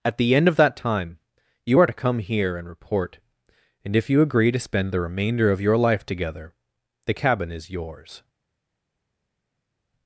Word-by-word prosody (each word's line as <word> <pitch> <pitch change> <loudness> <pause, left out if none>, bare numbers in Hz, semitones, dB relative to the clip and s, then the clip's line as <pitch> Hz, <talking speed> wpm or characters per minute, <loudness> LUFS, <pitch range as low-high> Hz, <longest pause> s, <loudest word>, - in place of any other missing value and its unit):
"At 120 -1 -2
the 120 0 +3
end 145 +6 +5
of 180 - +4
that 155 -3 +5
time 90 -8 -4 0.5
you 125 +6 +4
are 180 - +8
to - - -6
come 125 -2 -2
here 100 -4 -2
and 85 0 -12
report, 90 +2 -6 0.6
and 100 +3 -2
if 115 - 0
you 140 +2 +4
agree 120 -6 +3
to 130 - -2
spend 95 -5 -3
the 90 - -2
remainder 100 +6 0
of 95 0 -1
your 105 +2 +3
life 115 -3 +1
together, 80 -3 -8 0.5
the - - -1
cabin 85 -1 -1
is 85 +2 -13
yours!" 80 -4 -12
105 Hz, 175 wpm, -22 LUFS, 90-120 Hz, 0.6 s, are